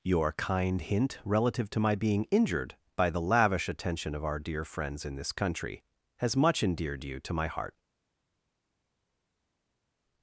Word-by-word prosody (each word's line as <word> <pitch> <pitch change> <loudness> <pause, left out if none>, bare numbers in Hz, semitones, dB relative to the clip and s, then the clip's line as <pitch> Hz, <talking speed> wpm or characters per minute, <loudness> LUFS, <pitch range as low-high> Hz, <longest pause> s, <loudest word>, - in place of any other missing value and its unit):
"Your 85 -4 +2
kind 95 -1 0
hint 105 - 0
relative 110 +2 +1
to 110 - -2
my 110 -1 +4
being 105 0 +1
injured 205 - +3 0.2
by 90 -2 +3
the 85 - -2
lavish 105 0 +4
attention 80 -3 -4
of 75 - -6
our 75 -1 -2
dear 80 +1 -5
friends 75 -2 -6
in 70 -2 -6
this 70 - -3
country, - - -3 0.3
has 120 +1 0
much 160 +2 +5
endeared 80 -8 -1
you 65 -1 -7
to - - -7
my - - 0
heart. - - -6
90 Hz, 155 wpm, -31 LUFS, 75-110 Hz, 0.3 s, much